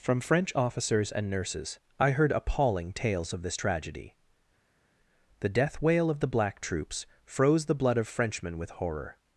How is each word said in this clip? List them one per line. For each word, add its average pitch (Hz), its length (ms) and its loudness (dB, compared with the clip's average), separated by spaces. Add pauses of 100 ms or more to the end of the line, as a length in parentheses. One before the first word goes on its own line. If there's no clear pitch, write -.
From 127 180 2
French 165 380 2
officers 117 560 0
and 104 180 -4
nurses 90 520 -6 (180)
I 139 140 4
heard 147 180 4
appalling 104 640 0
tales 92 400 -2
of 87 100 -6
this 87 140 -4
tragedy. 76 600 -4 (1200)
The 104 100 -2
death 120 320 0
wail 165 300 4
of 147 80 -2
the 147 80 0
black 110 340 0
troops - 460 -6 (180)
froze 151 420 2
the 156 100 2
blood 127 200 2
of 113 120 0
Frenchmen 92 500 -4
with 82 120 -6
horror. 78 480 -6 (180)